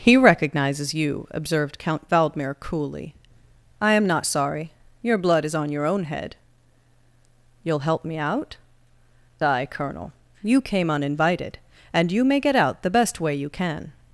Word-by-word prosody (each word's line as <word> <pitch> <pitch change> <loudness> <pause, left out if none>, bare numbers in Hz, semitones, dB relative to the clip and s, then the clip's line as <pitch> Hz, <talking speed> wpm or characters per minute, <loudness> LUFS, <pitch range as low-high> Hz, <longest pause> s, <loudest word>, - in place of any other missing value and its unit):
He 240 +2 +10
recognizes 145 - +4
you," 150 -3 -2
observed 150 -1 -3
Count 155 -2 -5
Valdmir 150 -4 +1
coolly." 150 -1 -7 0.7
I 215 0 +4
am 210 -1 +4
not 160 -4 +1
sorry. 150 +2 -1 0.3
Your 230 -2 +2
blood 170 -4 +3
is 155 - -4
on 150 -2 -2
your 145 0 -3
own 185 +3 0
head." 150 -2 -8 1.3
"You'll 150 -2 -2
help 160 0 0
me 160 0 -7
out?"" 150 -1 -4 0.9
I, 140 -3 +2
Colonel. 140 +2 -8 0.3
You 250 +6 +4
came 190 -9 -1
uninvited, 150 +4 -1 0.3
and 170 0 +3
you 225 +7 +2
may 280 +1 +4
get 280 -2 +2
out 245 - +3
the 185 - -1
best 235 -3 +2
way 155 -3 -1
you 140 +1 -5
can. 165 -1 -6
160 Hz, 155 wpm, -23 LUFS, 145-185 Hz, 1.3 s, He